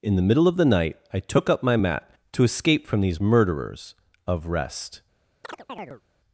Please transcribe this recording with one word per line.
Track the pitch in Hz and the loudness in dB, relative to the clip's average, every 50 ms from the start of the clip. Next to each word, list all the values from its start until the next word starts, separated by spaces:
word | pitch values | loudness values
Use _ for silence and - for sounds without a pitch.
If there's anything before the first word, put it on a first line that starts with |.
| - | 0
In | 110 98 | 0 0
the | 92 90 | 2 4
middle | 95 117 147 170 | 4 4 4 4
of | 180 175 | 2 4
the | 180 170 | 4 4
night | 139 107 87 82 78 - _ _ _ - | 4 4 4 2 -2 -4 _ _ _ -8
I | 95 | -8
took | - - - 139 - | -6 0 0 0 2
up | - - - | 2 -2 0
my | - 127 120 | 0 0 2
mat | 110 98 90 76 - _ _ _ _ _ _ | 2 0 0 -2 -4 _ _ _ _ _ _
to | - - 127 | 0 0 0
escape | 117 - - - 165 156 - - | 0 0 -2 0 0 0 0 -2
from | - - 104 | -4 -2 0
these | 98 95 85 82 | 0 0 -2 -2
murderers | 98 104 117 117 107 90 82 71 58 50 - - - - - _ _ _ _ _ _ | 0 2 4 4 2 2 -2 -6 -8 -10 -12 -16 -18 -20 -20 _ _ _ _ _ _
of | - 90 82 80 | -6 -6 -6 -4
rest. | 85 85 80 67 - - - - - - - _ _ _ _ _ _ _ _ - - - - 349 - - 269 190 143 139 104 _ _ _ _ _ _ | -4 -4 -4 -4 -6 -10 -14 -14 -16 -18 -20 _ _ _ _ _ _ _ _ -20 -20 -18 -18 -16 -16 -14 -14 -14 -16 -18 -20 _ _ _ _ _ _